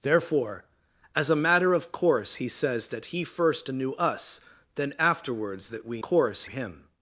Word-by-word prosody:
Therefore, 145 - 0 0.5
as - - +4
a 160 - +5
matter 175 +4 +4
of 170 0 -1
course, 175 -1 +2
He 125 - -5
says 120 -2 +2
that 110 - -9
He 175 0 -5
first 160 -4 0
knew 130 0 -4
us, - - +1 0.3
then 140 -1 -4
afterwards 115 - -1
that 115 0 -12
we 115 -1 -8
course 110 - +2
Him. 100 - -10
135 Hz, 160 wpm, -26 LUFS, 115-170 Hz, 0.5 s, a